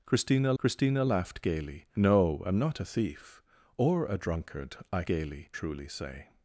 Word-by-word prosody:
Christina 135 +1 +3
christina 135 +1 +2
laughed 95 -9 0
gaily. 75 -5 -4
"No, 100 -7 +5
I'm 95 +3 +1
not 155 -1 -1
a - - -4
thief 110 -4 -5 0.4
or 165 +1 +3
a 100 -1 -3
drunkard, 80 -5 -6 0.2
I - - -1
gaily 75 -3 -4
truly 75 -3 -7
say. - - -10
100 Hz, 150 wpm, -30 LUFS, 80-130 Hz, 0.4 s, No